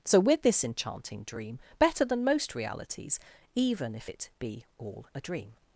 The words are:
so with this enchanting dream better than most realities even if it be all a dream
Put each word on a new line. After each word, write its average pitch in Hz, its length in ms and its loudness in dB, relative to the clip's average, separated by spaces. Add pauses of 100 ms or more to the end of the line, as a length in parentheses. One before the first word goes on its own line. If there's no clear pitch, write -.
so 202 140 8
with 269 220 6
this - 220 4
enchanting 107 600 -6
dream 110 360 -10 (180)
better 320 280 4
than 247 200 0
most 294 300 2
realities - 640 -6 (360)
even 226 400 0
if 110 140 -10
it - 320 -12
be 113 260 -8 (140)
all 107 360 -10
a 135 60 -8
dream 131 360 -8 (200)